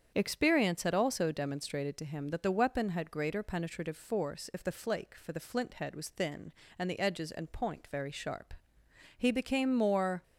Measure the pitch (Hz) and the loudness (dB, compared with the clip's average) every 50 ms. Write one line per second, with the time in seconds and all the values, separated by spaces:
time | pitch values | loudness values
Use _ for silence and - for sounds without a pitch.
0 | _ _ _ 190 202 - - _ 294 311 339 302 220 185 170 - - 175 165 185 | _ _ _ 0 0 0 0 _ 4 6 6 6 6 4 2 2 0 2 4 4
1 | 233 262 - - 180 160 156 - 143 143 139 143 - - - 143 139 143 143 - | 4 4 2 2 0 2 2 0 -2 -2 -2 -4 -6 -4 -4 -2 -2 -2 -4 -6
2 | 156 139 156 147 143 147 160 165 - 196 185 202 240 254 - 247 220 202 170 175 | -8 -6 -6 -4 -4 -4 -4 0 0 0 4 4 2 2 2 0 0 0 0 -2
3 | 160 - - 151 151 156 170 208 208 - - 175 170 165 - - 165 160 156 - | -4 -4 -2 -2 -2 0 0 -2 -4 -2 -2 -2 -2 -4 -4 -6 -6 -6 -6 -8
4 | - - 233 208 160 143 160 - - - - 180 - 185 - - - 226 214 - | -6 -2 0 0 0 -2 -4 -8 -10 -10 -10 -4 -4 -4 -4 -4 -2 -2 -2 -2
5 | - - - - - - 160 160 - - - 240 247 - - - 151 143 - 147 | -2 -12 -18 -14 -12 -8 -8 -8 -8 -2 -2 -2 -2 -2 -6 -6 -6 -6 -6 -8
6 | 156 - _ - 185 151 143 - - - - - - - - - 180 180 175 - | -10 -10 _ -2 -2 -2 -2 -8 -12 -14 -16 -18 -20 -20 -8 -4 -2 -2 0 2
7 | 190 202 175 175 160 151 - - 160 - - - 247 208 147 - - - - 143 | 0 0 0 -2 -6 -6 -6 -8 -8 -8 -4 -4 -4 -4 -4 -6 -10 -6 -4 -4
8 | 139 143 147 - - 143 - - - _ - - _ _ _ - _ _ _ - | -4 -4 -6 -6 -6 -6 -6 -6 -8 _ -16 -16 _ _ _ -20 _ _ _ -20
9 | - - - - - 247 226 262 247 - 254 269 262 262 254 240 220 208 202 196 | -20 -20 -4 2 2 4 4 4 0 2 0 2 4 4 4 4 4 4 4 4
10 | 190 185 185 180 _ _ _ | 4 2 0 -2 _ _ _